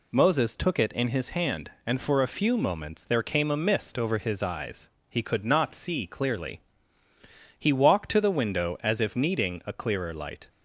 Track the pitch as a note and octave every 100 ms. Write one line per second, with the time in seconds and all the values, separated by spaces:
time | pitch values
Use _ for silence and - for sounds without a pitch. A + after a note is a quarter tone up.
0 | _ A#2+ F3 D3 A#2 - C#3+ C3+ A2 -
1 | B2 C3 B2+ E3+ E3 E2 - - - B2+
2 | - C#3 B2+ - G#3+ B3 A#2 E2 D2+ D#2+
3 | - A#2+ - D3+ D3+ D3 F3 F#3+ - -
4 | A2+ A2 A#2 G2+ F#2 E2 B1+ - - _
5 | _ A#2+ - A2 G#2+ D3+ D#3 - - D#3+
6 | F#2 - C3+ G#2 D2+ - _ _ _ _
7 | _ _ - - - _ D#3 C3+ C#3+ G3+
8 | - G#3+ G3+ E3 A2 F2+ F2 F2 A2 A2
9 | G#2+ A#2+ D3+ F3+ F#2+ F2+ - - A2+ G2
10 | E2+ D#2+ D2 - - _